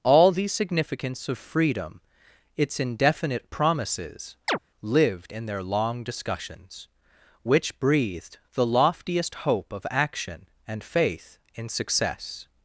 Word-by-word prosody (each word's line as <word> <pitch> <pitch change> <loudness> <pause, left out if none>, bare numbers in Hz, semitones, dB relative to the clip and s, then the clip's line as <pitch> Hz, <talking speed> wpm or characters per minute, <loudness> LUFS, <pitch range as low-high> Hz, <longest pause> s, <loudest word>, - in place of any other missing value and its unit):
All 160 +8 +9
the 190 +2 -1
significance 160 - -2
of 130 - -2
freedom, 130 - -1 0.6
its 145 -1 0
indefinite 135 +1 +1
promises, 150 -9 -1 0.5
lived 105 - +2
in 110 +2 -8
their 100 -2 -4
long 110 +5 -1
discussions, 120 +1 -8 0.6
which - - +2
breathed 130 - 0 0.2
the 125 - +3
loftiest 170 +8 +2
hope - - 0
of - - -9
action - - -2 0.2
and 110 -1 -7
faith - - -1 0.2
in 115 0 -9
success. - - -1
130 Hz, 115 wpm, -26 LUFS, 110-155 Hz, 0.6 s, All